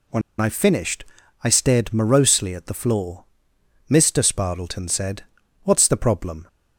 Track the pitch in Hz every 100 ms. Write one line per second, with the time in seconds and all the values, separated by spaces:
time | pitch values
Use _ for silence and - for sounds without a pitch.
0 | _ 117 - - 110 - 202 139 - -
1 | - _ _ _ 120 - - 123 104 110
2 | 110 139 135 - 98 90 - 120 123 107
3 | 90 87 _ _ _ _ _ _ _ 151
4 | - - - - 92 87 87 - 90 -
5 | 95 98 - _ _ _ - 196 - 135
6 | 123 101 92 80 82 _ _